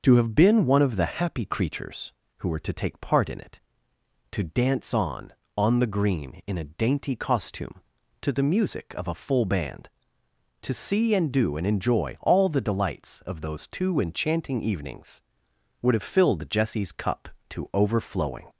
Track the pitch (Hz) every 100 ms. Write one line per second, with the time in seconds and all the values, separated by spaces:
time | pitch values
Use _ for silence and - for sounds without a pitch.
0 | - 123 117 110 185 226 131 139 131 104
1 | 85 - 170 - 101 - 85 - - -
2 | - _ _ _ 92 80 - - 92 -
3 | - 151 87 50 - - _ _ _ _
4 | _ _ _ - 82 - 127 135 - 120
5 | 87 57 52 - _ - 107 120 120 101
6 | 101 85 69 85 - 92 73 - 113 143
7 | - 123 - 120 - - - - _ _
8 | _ _ - 135 139 196 196 - - -
9 | 85 82 - 131 104 95 71 50 - _
10 | _ _ _ _ _ _ - 127 - 202
11 | 226 202 156 131 95 73 92 104 117 117
12 | 69 - - 185 190 143 107 98 95 -
13 | - - - 82 78 78 - - 185 165
14 | 85 - 151 165 160 127 113 87 71 53
15 | - - _ _ _ _ _ _ 123 110
16 | - 190 175 87 76 107 110 110 98 -
17 | - - - - _ - 76 101 104 113
18 | - 95 76 58 -